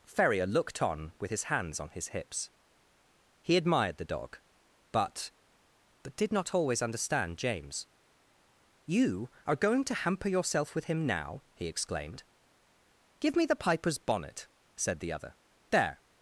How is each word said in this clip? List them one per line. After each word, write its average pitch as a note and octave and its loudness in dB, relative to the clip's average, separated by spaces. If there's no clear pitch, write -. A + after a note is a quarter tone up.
Ferrier A2 4
looked A#2+ 0
on E2 -2
with F#2+ -4
his - -2
hands F#2 -2
on D#2 -8
his - -8
hips. - -8
He E3+ 4
admired C#3+ 2
the E2 -6
dog, C2 -6
but - 0
but - -12
did G#3 0
not G3 0
always C#3 4
understand A2+ -2
James. E2 -4
"You D3+ 2
are D3+ 0
going A#3+ 2
to - -4
hamper F#3 0
yourself F3 0
with D#3+ -4
him D#3+ -2
now?" E2+ -2
he F2 -6
exclaimed. D#2+ -6
"Give D4 0
me E4+ 6
the C#4+ 2
piper's E3 2
bonnet," - -2
said E2+ -2
the E2 -4
other. C#2 -8
"There! G#2 2